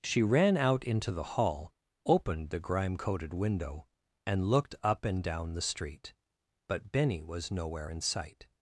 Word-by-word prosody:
She 120 - +3
ran 175 - +6
out 130 -2 +4
into 110 -3 0
the 80 -4 -4
hall, - - -1 0.3
opened 80 -1 +3
the 90 - -3
grime 95 +2 -1
coated 90 -5 -4
window, 85 -6 -3 0.4
and 95 0 +1
looked 140 +2 +3
up 105 +2 +2
and 95 -4 -1
down 85 -1 -4
the 85 - -5
street; - - -4 0.5
but 105 -2 -4
Benny 135 - +2
was 85 +3 -7
nowhere 80 -4 -5
in 80 +1 -8
sight. - - -2
95 Hz, 165 wpm, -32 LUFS, 80-110 Hz, 0.5 s, ran